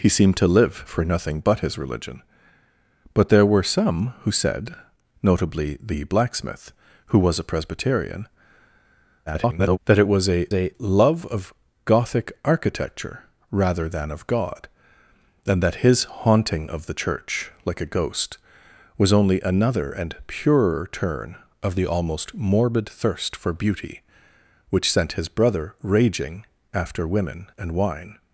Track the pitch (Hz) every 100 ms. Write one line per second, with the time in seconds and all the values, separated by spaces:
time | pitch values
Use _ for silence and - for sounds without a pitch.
0 | 104 - 98 92 90 92 113 - - -
1 | 85 85 - 78 - - 73 - 67 58
2 | - 64 _ _ _ _ _ _ _ _
3 | _ - 98 104 101 104 95 - 220 82
4 | 120 - - - - - 113 - - _
5 | _ _ 101 87 82 76 76 71 110 73
6 | 71 98 120 - - - - _ _ _
7 | _ 107 90 80 - 82 80 85 127 123
8 | 55 87 110 _ _ _ _ _ _ _
9 | _ _ 78 76 123 82 98 92 - 101
10 | 101 101 92 87 - 98 92 - 101 98
11 | 123 165 - 110 87 _ _ _ - 113
12 | 120 120 - - - 160 - - - -
13 | - - _ _ _ 98 92 87 80 80
14 | 76 76 - 120 90 - - _ _ _
15 | _ _ _ _ - 95 87 - 123 123
16 | - - 117 110 110 78 80 80 - -
17 | - 73 - - - _ - - 80 95
18 | 73 - - - _ - - - _ -
19 | 98 104 101 92 95 92 113 113 69 82
20 | 85 - - - 147 147 101 76 87 -
21 | 95 69 57 90 _ _ 101 92 90 87
22 | 85 78 - 214 98 101 120 117 104 -
23 | 117 - - - 90 82 104 95 - -
24 | _ _ _ _ _ _ _ 92 - 101
25 | 82 - 80 - 117 92 80 _ 101 104
26 | 120 - 69 90 - _ _ 98 87 -
27 | 82 101 87 82 95 - 85 85 98 76
28 | 92 - _